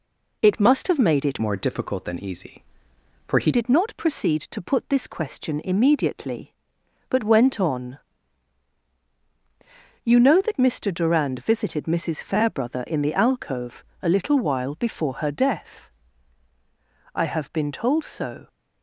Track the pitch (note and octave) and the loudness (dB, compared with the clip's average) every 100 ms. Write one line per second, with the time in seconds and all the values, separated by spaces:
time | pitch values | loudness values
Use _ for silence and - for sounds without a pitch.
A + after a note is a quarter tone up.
0 | _ _ _ _ G#3+ - G#3 C4 - D#4 | _ _ _ _ 2 4 4 4 2 2
1 | G3 D3 C#3 - A2 G2+ B2+ - - F#2+ | 4 2 0 -2 -2 0 -2 -4 -4 -6
2 | - F2+ G2 F2+ - - _ _ _ _ | -6 -6 -6 -8 -12 -20 _ _ _ _
3 | _ _ - B2+ E3 A#3+ A3+ C#4 G#4+ - | _ _ 0 2 2 0 2 2 2 -2
4 | E4 - F#3 D3+ - - - F#3 _ C#4 | -4 0 0 -2 -4 -10 -2 -2 _ -2
5 | - - D3+ - - D3 - F#3+ C4 D4 | -2 -6 -6 -6 -6 -4 -2 2 4 4
6 | D#3+ - C3 - - _ _ _ _ _ | 0 -4 -8 -8 -10 _ _ _ _ _
7 | _ C4 G#3+ A3 B3+ - F3 B2+ B2 C3 | _ -2 4 4 4 2 -2 -2 -8 -14
8 | _ _ _ _ _ _ _ _ _ _ | _ _ _ _ _ _ _ _ _ _
9 | _ _ _ _ _ _ _ - _ _ | _ _ _ _ _ _ _ -20 _ _
10 | - A#3+ B3 E4+ G4 - B3+ - B3+ F3 | 2 6 6 6 2 2 0 2 -4 0
11 | E3 E3 C#3+ B2+ - A3+ F#3+ D#3 D#3 E3+ | 0 2 0 -2 0 0 0 -4 -2 -2
12 | - D#3 - E3 - - B2 B2+ - D#3 | -2 -6 -4 0 0 -2 -6 -6 -4 -2
13 | D3 - A#3 B3+ - B2+ B2 - _ _ | -2 2 0 0 -6 -6 -6 -12 _ _
14 | E3+ F#3+ - C#4+ F#3 C3 B2+ D3+ A#3 - | 0 0 2 0 0 -2 -4 -4 -6 -2
15 | D3 B2+ D3 C#3+ C4+ F3 - - - _ | -4 -2 -4 0 -2 -2 -10 -20 -20 _
16 | _ _ _ _ _ _ _ _ _ _ | _ _ _ _ _ _ _ _ _ _
17 | _ F3 D#3+ E3 C#3+ D#3+ D3 - B3+ D#4 | _ -6 -4 -4 -4 -4 -4 -2 -2 -2
18 | - - C3 A#2+ C3 _ _ _ | -4 -8 -8 -10 -18 _ _ _